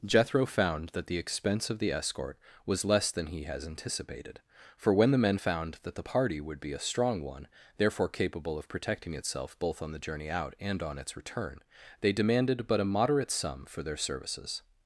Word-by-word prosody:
Jethro 120 +6 +6
found 85 -9 +1
that - - -5
the 90 0 -2
expense 100 +5 0
of 115 - -2
the 105 -2 +1
escort - - -3 0.3
was 95 0 +1
less 105 0 +5
than 85 -2 -4
he 80 -1 -7
has 70 +1 -7
anticipated, 80 -1 -7 0.3
for 105 - +4
when 110 +6 +8
the 135 - +6
men 100 -5 +5
found 85 -5 -2
that - - -8
the - - -7
party 75 - +1
would 75 -1 -9
be 75 -1 -6
a 70 - -5
strong 120 -8 +1
one, 70 +1 -11 0.3
therefore 105 0 +3
capable 80 -2 -2
of - - -12
protecting - - -4
itself - - -5
both - - -2
on 80 -1 -6
the 80 - -9
journey 75 +1 -6
out 80 -5 -3
and 100 -3 -3
on 75 -3 -6
its 65 - -8
return, - - -7 0.4
they 100 - +5
demanded 120 +4 +3
but 105 -2 +4
a - - +2
moderate 120 +7 +3
sum 70 -5 -1
for - - -9
their 75 -1 -5
services. - - -3
90 Hz, 200 wpm, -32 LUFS, 75-110 Hz, 0.4 s, when